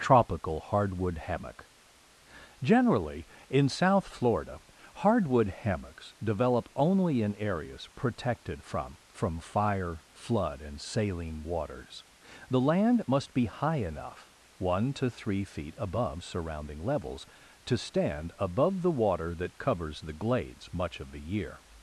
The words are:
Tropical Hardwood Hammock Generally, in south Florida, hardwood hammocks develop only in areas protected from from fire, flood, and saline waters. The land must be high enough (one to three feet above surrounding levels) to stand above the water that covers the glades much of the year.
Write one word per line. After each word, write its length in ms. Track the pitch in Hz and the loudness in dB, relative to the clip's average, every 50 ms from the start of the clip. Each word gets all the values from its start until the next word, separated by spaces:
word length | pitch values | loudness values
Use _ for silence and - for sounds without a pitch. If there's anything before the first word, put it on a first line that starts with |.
Tropical 600 | - - 135 120 110 - 90 80 - - 80 78 | 8 8 8 8 8 6 -2 -4 -2 -4 -4 -4
Hardwood 580 | - - - 104 104 98 92 90 92 90 85 80 | -2 0 2 2 2 2 0 0 0 0 -2 -4
Hammock 480 | - - 85 76 - 58 - - - - - - - - - - - - - - - - - - - - - - 131 | -4 -6 -6 -6 -6 -12 -14 -16 -20 -20 -20 -20 -20 -20 -20 -20 -20 -20 -20 -20 -20 -20 -20 -20 -20 -20 -12 -4 4
Generally, 640 | 131 214 247 254 233 160 107 82 76 71 80 82 - - - - - | 6 6 6 8 6 4 4 2 -2 -6 -8 -12 -12 -18 -20 -10 0
in 180 | - 139 143 131 | 4 4 4 4
south 380 | - - 175 185 196 196 - | 2 2 4 4 4 4 2
Florida, 520 | - - - 123 120 107 80 69 64 - - - - - - - - - | 0 -6 2 2 4 4 2 0 -6 -12 -14 -16 -20 -20 -20 -20 -20 -12
hardwood 540 | - - 202 233 247 190 139 127 120 110 98 | 2 4 4 6 6 4 4 4 4 4 4
hammocks 680 | - - - 107 92 - 65 - - - - - - - 110 | 0 -2 0 0 0 0 -4 -14 -18 -18 -20 -20 -12 -6 -2
develop 460 | 110 107 95 123 127 123 117 - - - | -2 0 2 2 2 2 2 0 -2 -2
only 460 | 127 143 170 196 196 185 170 143 120 | 0 2 4 4 4 4 2 2 2
in 140 | 107 104 101 | 2 0 0
areas 520 | 104 107 104 95 80 69 67 135 - - - - | -2 -2 -2 -2 -4 -6 -8 -12 -14 -16 -16 -10
protected 720 | - - 117 - - - 131 117 - - - 80 69 - | -2 -2 -2 -2 -2 -2 -4 -4 -2 -6 -8 -8 -8 -10
from 340 | - - 82 67 65 71 - - - | -6 -6 -6 -6 -6 -12 -18 -20 -20
from 260 | - - 117 95 80 | -8 -4 -4 -4 -4
fire, 680 | 82 - - - 107 104 104 101 98 92 85 82 82 - - | -6 -8 -2 0 0 2 2 0 0 -2 -4 -6 -8 -14 -20
flood, 480 | - - - - 120 104 90 76 71 67 | -20 -18 -4 -2 0 0 0 -2 -4 -8
and 220 | 76 73 73 76 | -10 -12 -12 -12
saline 600 | - - - 117 107 101 90 85 85 80 80 78 76 | -12 -4 -2 0 0 0 -2 -4 -4 -6 -8 -8 -6
waters. 600 | 80 87 82 76 - 65 - - - - - - - - - - - - - - - | -4 -4 -4 -4 -6 -8 -14 -16 -16 -18 -20 -20 -20 -20 -20 -20 -20 -20 -20 -6 0
The 100 | 127 127 | 0 2
land 440 | 127 143 165 185 214 233 247 226 - | 4 4 4 4 4 4 4 2 2
must 260 | - 131 139 - - - | 2 0 0 0 0 0
be 140 | - 247 | 0 0
high 360 | - - - - 151 165 143 101 | 0 -2 -2 -2 -2 0 0 -2
enough 480 | 82 76 71 127 127 - - - - - - - - - | -4 -6 -8 -10 -12 -14 -16 -20 -20 -20 -20 -20 -20 -10
(one 360 | - 95 90 87 95 113 135 143 | -4 0 0 2 2 2 0 0
to 180 | - 131 127 | -2 -4 -4
three 320 | - - - 110 98 98 98 | -4 -4 -4 -2 -2 -2 -2
feet 320 | - - - 73 76 - | -4 -8 -10 -10 -10 -8
above 460 | - 107 95 85 110 123 80 - 90 - | -8 -6 -4 -2 -2 -2 -2 -4 -8 -10
surrounding 560 | - - 90 82 80 78 76 73 73 73 76 | -6 -6 -6 -6 -4 -6 -8 -8 -10 -10 -6
levels) 460 | 82 113 147 143 - 65 65 67 - - - - - - - - - | -4 -2 -2 -2 -4 -6 -10 -10 -12 -18 -20 -20 -20 -20 -20 -16 -2
to 120 | - 131 | -2 -2
stand 540 | 113 - - - 190 180 120 73 76 82 85 - - | -2 -2 -2 0 0 0 0 -2 -4 -6 -8 -4 -4
above 440 | 101 90 87 107 143 185 196 185 165 | -4 -2 2 2 2 2 2 0 0
the 80 | 180 | 0
water 440 | 165 123 110 101 90 80 80 85 85 | 2 4 2 2 2 2 -2 -4 -4
that 220 | 82 90 85 - | -4 -6 -6 -6
covers 420 | - - 143 120 87 85 78 76 - | -4 -2 -2 -2 -2 -4 -8 -8 -10
the 140 | - 78 76 | -10 -10 -8
glades 560 | 78 98 113 127 113 76 65 62 - - - | -4 -2 0 0 0 -2 -6 -12 -18 -16 -8
much 300 | - 85 90 87 - - | -4 -4 -4 -4 -6 -10
of 100 | - 67 | -14 -14
the 100 | 67 73 | -12 -12
year. 380 | 73 78 95 107 87 64 - - - - - - | -8 -4 -4 -4 -4 -6 -10 -16 -20 -20 -20 -20